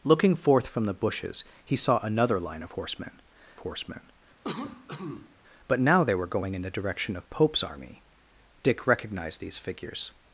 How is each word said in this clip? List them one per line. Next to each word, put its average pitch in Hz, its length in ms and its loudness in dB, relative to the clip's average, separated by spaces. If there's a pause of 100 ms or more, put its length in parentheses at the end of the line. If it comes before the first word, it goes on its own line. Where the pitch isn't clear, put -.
Looking 160 320 6
forth 135 300 4
from 117 200 -4
the 101 100 -2
bushes - 480 -4 (200)
he - 120 -2
saw 123 240 4
another 110 400 2
line 80 240 -8
of 85 80 -14
horsemen - 500 -10 (380)
horsemen, - 520 -10 (1600)
but 127 140 2
now 156 240 6
they 107 100 4
were 90 120 0
going 95 260 -2
in 92 80 -6
the 92 80 -6
direction 95 480 -4
of - 140 -14
Pope's - 320 2
army. 69 400 -12 (600)
Dick - 240 2
recognized 101 540 0
these 90 160 -6
figures. - 560 -10 (200)